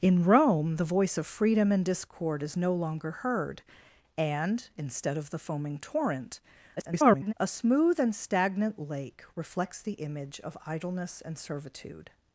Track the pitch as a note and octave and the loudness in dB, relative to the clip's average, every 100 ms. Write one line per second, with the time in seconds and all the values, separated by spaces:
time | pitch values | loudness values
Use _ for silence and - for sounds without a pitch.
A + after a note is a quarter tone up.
0 | F#3 F3+ F3 A#3+ D4+ D#3+ D#3+ D#3+ D#3+ F3+ | 6 6 8 8 8 4 2 0 0 2
1 | F#3+ - - - A3 A3 G3+ G3 F3+ F3+ | 2 0 -6 0 2 4 4 4 2 -2
2 | - - E3 D3 D3 F3+ F3+ F3+ E3 D#3+ | -6 -6 -4 -2 -4 -2 0 0 -2 -4
3 | D#3+ D#3 B3+ A#3 C#3+ - _ - - _ | -6 -6 -4 -2 -4 -8 _ -20 -20 _
4 | _ - D#3 D3 E3+ A#3 - - C#3+ - | _ -4 -2 0 -2 -2 -6 -10 -8 -4
5 | D3 D3 D3 D#3 - D3+ D3 C#3+ - D#4 | -2 -4 -6 -10 -6 -6 -6 -8 -4 -2
6 | C4+ C3+ A#2+ - _ - - - - E3 | 0 -2 -6 -16 _ -20 -12 -12 -6 4
7 | A#3+ D#3 G3 - F#3 - A#3 C4+ E4 E4 | 6 6 2 -2 -2 0 2 4 4 4
8 | A#3+ G#3 - F#3+ F#3+ F#3+ G#3+ G#3+ D3 C#3+ | 0 0 -2 2 2 2 -2 -2 -6 -6
9 | C3+ - - - D#3 - F#3 - - G3 | -8 -14 -12 -10 -6 -4 -4 -6 -8 -6
10 | D3+ D3 C#3 - - - - D#3+ F3+ F3+ | -6 -6 -10 -10 -12 -12 -8 -6 -4 -6
11 | F3 - - D#3 - D3 C#3+ - - D#2 | -6 -10 -10 -10 -8 -10 -10 -14 -14 -16
12 | - _ _ | -18 _ _